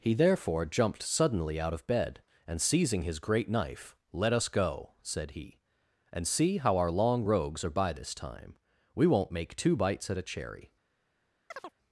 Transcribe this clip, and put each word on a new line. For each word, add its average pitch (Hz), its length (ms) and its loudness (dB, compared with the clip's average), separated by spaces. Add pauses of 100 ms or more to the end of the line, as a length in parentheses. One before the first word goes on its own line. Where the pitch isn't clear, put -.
He 113 140 2
therefore 110 500 4
jumped 107 380 0
suddenly 82 560 0
out 82 160 0
of 85 120 -8
bed, 90 380 -2 (240)
and 85 140 -4
seizing 123 420 2
his 80 160 -4
great 110 300 0
knife, 90 480 -4 (160)
"Let 107 200 0
us 117 140 0
go," 87 460 -2 (100)
said - 280 -6
he, - 280 -14 (540)
"and 85 120 -4
see 180 340 0
how 113 180 2
our 87 140 2
long 113 340 2
rogues 90 420 0
are 85 60 -2
by 90 240 0
this - 200 -12
time; - 420 -12 (380)
we 151 120 4
won't 110 260 2
make 85 240 -6
two - 180 2
bites 101 360 0
at 92 80 -2
a 90 40 -6
cherry." 53 480 -10 (1200)